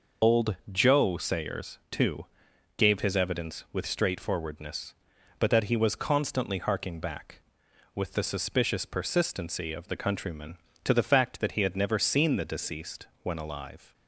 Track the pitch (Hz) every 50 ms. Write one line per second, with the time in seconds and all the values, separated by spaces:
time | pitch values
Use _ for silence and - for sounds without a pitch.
0 | _ _ _ _ 113 113 117 120 113 113 101 - _ - 92 92 - 123 139 147
1 | 123 98 90 85 - - 92 82 78 82 - - - - - - _ _ - -
2 | 131 95 76 - - _ _ _ _ _ _ _ _ _ _ - 107 104 104 95
3 | - 101 95 95 92 90 87 85 82 80 - - - _ - 95 - - - -
4 | 107 95 92 - - - 98 87 80 80 73 - 78 73 - - - - _ _
5 | _ _ _ _ _ _ _ _ 113 104 120 117 107 98 120 110 110 107 - -
6 | - - 147 160 151 - - 131 - - 98 92 - - 101 95 - 92 85 82
7 | 82 82 82 - - - - - _ _ _ _ _ _ _ _ _ _ _ 101
8 | 95 - - 107 95 - - 95 - - - 131 120 - - 92 - _ - 92
9 | 87 - - 180 170 - - - 87 82 - - 85 80 80 82 92 - 92 -
10 | - 101 101 - - 92 80 76 76 78 90 - _ _ _ _ _ - 123 113
11 | 110 - 143 131 127 - - - - 104 - 110 98 95 90 95 98 98 110 101
12 | - - - 143 156 160 135 98 82 - - 78 - - 78 76 80 - - -
13 | - _ _ _ _ 92 85 80 78 78 73 71 69 69 73 78 - - _ _
14 | _